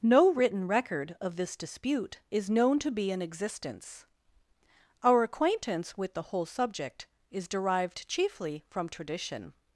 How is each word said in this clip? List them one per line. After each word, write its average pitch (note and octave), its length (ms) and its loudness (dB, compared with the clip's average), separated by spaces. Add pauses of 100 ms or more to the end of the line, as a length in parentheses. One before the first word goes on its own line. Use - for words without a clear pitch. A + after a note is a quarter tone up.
No C#4 300 8
written G3+ 340 2
record F3 540 -2
of F3+ 140 -4
this F3 200 -4
dispute - 640 -6 (100)
is G3+ 180 -2
known A#3+ 300 4
to D4 100 -2
be G#3 220 -2
in F#3 100 -4
existence. E3 880 -8 (960)
Our B3 180 6
acquaintance A3+ 760 -2
with F#3+ 200 -6
the E3 80 -4
whole F3 240 -4
subject G#3 580 -6 (240)
is F#3 180 -8
derived F#3 600 -2
chiefly F3+ 600 -4
from E3+ 220 -4
tradition. D3 640 -8 (220)